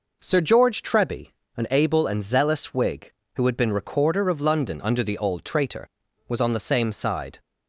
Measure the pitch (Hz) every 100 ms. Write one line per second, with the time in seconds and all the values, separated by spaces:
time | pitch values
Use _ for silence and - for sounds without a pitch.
0 | _ _ - 185 160 233 247 214 - 220
1 | 151 71 73 _ _ - 117 135 156 160
2 | 151 104 101 127 147 151 - 131 110 73
3 | - _ _ - 123 123 117 101 - -
4 | 151 180 190 151 151 156 123 76 107 120
5 | 107 101 104 87 - 151 135 - - _
6 | _ _ _ 117 120 113 - 127 113 107
7 | 117 85 69 - _ _